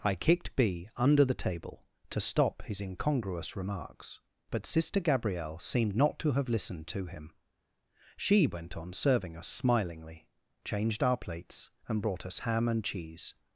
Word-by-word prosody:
I 100 -2 +2
kicked 170 - +2
B. 95 -7 +1
under 145 +4 +6
the 130 -2 0
table, 85 -2 -4 0.2
to - - -1
stop - - +2
his 100 -1 -2
incongruous 95 - -2
remarks. 95 -1 -7 0.3
But - - -4
Sister 160 +4 +3
Gabrielle 105 - -1
seemed 105 +5 +1
not 145 +6 +3
to 155 - +1
have 135 -1 -1
listened 90 -8 0
to 95 -2 -1
him. 80 -3 -13 0.8
She 200 -5 +5
went 85 -2 -9
on 85 +1 -9
serving 95 - +2
us 85 - -1
smilingly; 85 - 0 0.3
changed 110 +3 -1
our 125 -1 +3
plates, 85 -5 -6 0.2
and 110 -2 -1
brought 100 -4 -3
us 90 - +3
ham 115 0 0
and 115 -1 0
cheese. 85 -4 -4
100 Hz, 160 wpm, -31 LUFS, 85-125 Hz, 0.8 s, under